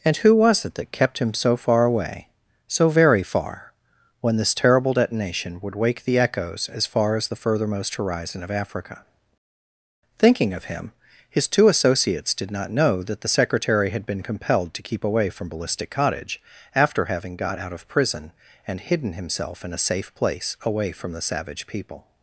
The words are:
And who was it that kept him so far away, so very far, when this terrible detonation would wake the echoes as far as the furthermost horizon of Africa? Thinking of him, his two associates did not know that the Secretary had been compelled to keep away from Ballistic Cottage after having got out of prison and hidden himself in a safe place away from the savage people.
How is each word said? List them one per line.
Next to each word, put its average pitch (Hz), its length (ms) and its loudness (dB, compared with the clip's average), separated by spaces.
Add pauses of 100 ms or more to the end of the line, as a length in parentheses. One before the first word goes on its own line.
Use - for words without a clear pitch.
And 160 140 2
who 220 180 6
was 220 300 4
it - 100 -8
that - 160 -8
kept - 280 0
him 113 140 0
so 120 220 2
far 117 300 4
away, - 420 -2 (400)
so 165 220 2
very 151 340 6
far, - 500 -4 (460)
when 113 180 0
this 107 180 0
terrible 131 380 4
detonation 101 680 -2
would 101 140 -8
wake 117 300 -2
the 123 120 2
echoes 90 520 -2
as - 180 -4
far 107 280 2
as 110 120 -2
the - 80 -6
furthermost 107 600 -2
horizon 87 480 -6
of 90 80 -8
Africa? 101 520 -6 (1120)
Thinking 220 360 4
of - 120 -8
him, - 260 -10 (380)
his - 180 0
two 214 200 6
associates 127 680 2
did 98 180 -6
not 98 200 -6
know 110 320 2
that 104 180 -6
the - 60 -6
Secretary 110 640 2
had 101 140 -6
been 98 180 -4
compelled 98 500 -2
to - 80 -10
keep - 220 -6
away 104 260 0
from 87 200 -10
Ballistic 82 400 -8
Cottage - 520 -2 (340)
after 135 300 2
having 90 300 -6
got 95 240 -6
out 90 160 -8
of - 140 -12
prison 82 440 -2 (360)
and 95 140 -6
hidden 143 320 -2
himself 85 520 -8
in 87 80 -8
a 98 60 -6
safe - 360 -6
place 87 480 -2
away 104 300 -2
from 87 200 -10
the 82 80 -8
savage - 460 -8
people. 92 420 -12 (140)